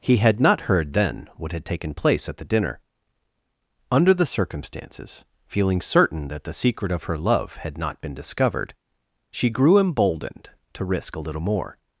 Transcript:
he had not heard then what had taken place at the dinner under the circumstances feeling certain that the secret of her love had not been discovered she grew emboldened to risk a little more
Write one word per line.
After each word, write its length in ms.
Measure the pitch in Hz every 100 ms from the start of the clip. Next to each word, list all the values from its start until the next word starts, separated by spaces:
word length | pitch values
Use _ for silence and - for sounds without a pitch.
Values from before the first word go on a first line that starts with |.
he 160 | - 120
had 220 | 113 107
not 220 | 151 202
heard 320 | - 90 76
then 360 | 95 92 55 - -
what 140 | 78
had 120 | 85
taken 300 | - 85 78
place 340 | 76 156 107 -
at 100 | -
the 80 |
dinner 340 | 76 110 80 58 _ _ _ _ _ _ _ _ _ _ _
under 220 | 127 175
the 120 | 180
circumstances 1000 | 170 - 92 76 - - - - - - _ _
feeling 340 | _ 101 95 92
certain 480 | - 170 175 80 71
that 140 | 76
the 100 | -
secret 380 | - 127 - 92
of 120 | 87
her 140 | - 78
love 400 | 90 98 50 -
had 200 | 80 73
not 240 | 78 -
been 140 | 76
discovered 580 | 69 - - 127 90 - - _ _ _ _ _
she 200 | - 123
grew 280 | 113 139 196
emboldened 720 | 190 123 98 80 - - - _ _
to 100 | -
risk 320 | 92 90 -
a 40 | 82
little 220 | 78 76
more 360 | 87 104 50 - _ _